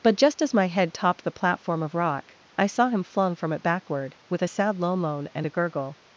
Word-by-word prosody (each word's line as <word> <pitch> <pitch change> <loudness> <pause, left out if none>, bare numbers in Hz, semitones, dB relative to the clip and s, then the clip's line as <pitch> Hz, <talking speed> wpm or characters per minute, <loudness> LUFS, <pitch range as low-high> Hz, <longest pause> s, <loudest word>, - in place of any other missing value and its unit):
But 225 -3 +6
just 285 +6 +5
as 295 -3 +1
my 195 -4 +5
head 180 -2 +1
topped 180 -3 +1
the - - -2
platform 180 -3 0
of 155 - -5
rock, 170 -5 -2 0.2
I 195 - +5
saw 240 +5 +3
him 210 -6 0
flung 185 -1 0
from 165 -1 -3
it 150 - -4
backward, 160 -6 -2
with 175 -1 -2
a 180 - +2
sad 200 +2 0
low 175 +1 0
moan 150 -5 -3
and 155 - -4
a 155 - -2
gurgle. 150 -4 -3
175 Hz, 245 wpm, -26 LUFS, 160-195 Hz, 0.2 s, But